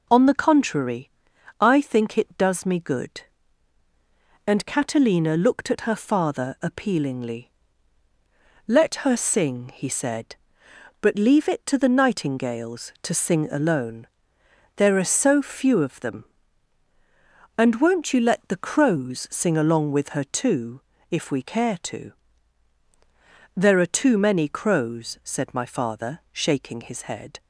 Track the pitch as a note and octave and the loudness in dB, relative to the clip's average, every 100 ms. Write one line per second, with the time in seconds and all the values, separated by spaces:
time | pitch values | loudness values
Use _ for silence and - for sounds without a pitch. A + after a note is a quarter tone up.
0 | _ A#3+ C4 C#4+ - D4+ - D3+ B2+ A#2+ | _ 6 6 4 4 4 2 -4 -4 -8
1 | - _ _ _ - _ A3 C#4 - A3+ | -12 _ _ _ -20 _ 4 4 4 0
2 | G#3+ - - - F#3+ F3+ F#3 F3+ - B2 | 2 -2 -4 0 0 0 -2 -4 -2 -4
3 | - - _ _ _ _ _ _ _ _ | -6 -14 _ _ _ _ _ _ _ _
4 | _ _ _ _ - G#3 - D4 C#4+ D4+ | _ _ _ _ -2 -2 0 -4 0 2
5 | B3 F3 D#3+ D#3+ G#3+ - - A3+ - G#3+ | 2 2 2 2 0 -2 -4 -4 -2 -6
6 | - G#3 D#3+ C3+ B2+ - E3+ - G#3+ E3+ | -2 0 0 -4 -8 -6 -8 -6 -4 -2
7 | C#3 B2+ A#2+ A#2 - _ _ _ _ _ | -4 -6 -10 -12 -14 _ _ _ _ _
8 | _ _ _ _ _ _ - B3+ - - | _ _ _ _ _ _ 0 2 2 -2
9 | C#4 A#3+ - A3+ D3+ B2 B2 - C3+ - | -2 0 0 0 -2 -4 -12 -10 -8 -6
10 | B2+ A2+ A2+ - _ _ _ - - _ | -6 -8 -10 -20 _ _ _ -20 -20 _
11 | G#3+ G3+ G#3+ D4 E4 E4+ - C4+ C4 B3+ | -2 2 4 4 2 -6 -2 0 2 4
12 | C4 - D3+ C3 C3 A#2 A#2 A#2+ - _ | 2 0 -4 -4 -4 -6 -10 -12 -16 _
13 | - E3+ - E3 D3+ C#3+ D#3 D#3 A#2 A2+ | -6 -4 0 0 0 -2 0 0 -2 -10
14 | A2+ _ _ _ _ _ _ - G3+ F#3+ | -20 _ _ _ _ _ _ 2 2 4
15 | F3+ - C#4 C#4+ - - C4 A3 C#3 - | 0 2 4 4 0 -2 2 2 0 -4
16 | A#2+ G#2+ - _ _ _ _ _ _ _ | -10 -10 -20 _ _ _ _ _ _ _
17 | _ _ _ _ - - A#3 A3+ D#4+ F#4 | _ _ _ _ -10 2 2 4 2 2
18 | - B3+ A#3 - _ F3 - - C#4+ D#3+ | 0 0 2 0 _ -8 -2 2 4 2
19 | B2+ B2 - - F3+ D#3+ D#3 D#3+ D3+ C#3+ | -4 -10 -10 -4 0 2 2 2 2 -2
20 | C#3 D3 C3+ - C4 D3 A#2 B2 _ _ | -2 -6 -6 -2 0 0 -4 -14 _ _
21 | _ E3 - C#3 - A3+ A#3 F#3+ - - | _ -6 -4 -6 -4 -4 -2 -4 -8 -12
22 | G#2+ _ _ _ _ _ _ _ _ _ | -14 _ _ _ _ _ _ _ _ _
23 | _ _ _ _ _ - G3+ F#3 F3 - | _ _ _ _ _ 2 4 4 2 2
24 | C4+ G#3+ G#3 F#3 D3 - A3 F3+ A#2 A#2 | 4 4 4 2 0 -2 0 0 0 -8
25 | A2+ - - - B2+ C3 A#2+ - A#2+ A2 | -12 -14 -10 -6 -4 -6 -6 -4 -4 -4
26 | A2+ D#3+ _ - - C#3 - A#2 - A#2+ | -10 -10 _ -6 -2 -2 -4 -14 -12 -14
27 | - G#2 A2 - | -10 -12 -12 -20